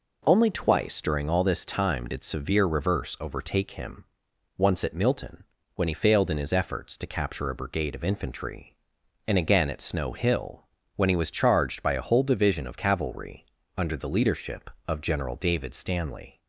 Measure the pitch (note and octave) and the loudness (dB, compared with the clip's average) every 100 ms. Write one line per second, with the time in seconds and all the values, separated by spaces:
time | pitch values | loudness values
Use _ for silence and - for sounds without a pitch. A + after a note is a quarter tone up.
0 | _ _ - G3+ A#3 - - F2+ - - | _ _ 4 4 4 2 2 2 2 0
1 | - D2+ D2 F2 F#2 F2 - - G2 C2 | 0 -2 0 2 2 2 0 0 0 0
2 | A#1+ C2+ - D#2 D2 G2+ F#2 D#2 F2 E2+ | -4 0 0 0 2 2 2 0 0 0
3 | - - D#2 C#2+ - F#2+ G2 - A#1 - | -2 -6 -6 -6 -2 -2 -2 -8 -10 -12
4 | - _ _ _ _ - G2 F#2 - E2 | -20 _ _ _ _ 2 2 4 0 0
5 | A2 C#3 - - - _ _ - E2 D2+ | 0 0 -8 -16 -20 _ _ -4 -2 2
6 | G#2+ G#2+ F2+ D2+ C#2+ F#2 - - - - | 4 6 4 0 2 0 0 -8 -4 -4
7 | - - D2 - C#2+ B1+ C2 D#2+ D2+ B1+ | -4 -4 -4 -4 -6 -4 -6 -2 -2 -2
8 | E2+ G2+ C#2 - B1 G#1 - _ _ _ | -2 -2 -4 -6 -10 -10 -18 _ _ _
9 | _ _ - G2 E2 G2 D2 - - E2 | _ _ 0 0 4 4 2 0 -2 0
10 | C#2 - A#2+ F#2+ G1+ - _ _ _ - | -4 -2 0 0 -4 -14 _ _ _ 0
11 | F#2+ F2+ E2 - B2+ F#2+ C#2 - - C2+ | 2 2 0 2 4 4 2 0 0 -2
12 | - B2 C#3 A2 G#2 F2+ C2 - G2+ F#2+ | 2 2 2 2 2 2 -6 -4 0 0
13 | C#2 G#1+ G1+ - _ _ _ - E2+ D2+ | -2 -6 -12 -14 _ _ _ -4 -2 -2
14 | C#2+ F2+ A#2+ - - - - - - D#2 | 0 2 2 0 -4 -10 -12 -14 -6 -4
15 | E2+ D2+ C2 B1 F2 E2+ C2+ - - F2+ | 0 -2 -2 -2 0 0 -2 -4 -2 -2
16 | D#2+ G#1+ G1+ _ | -2 -8 -14 _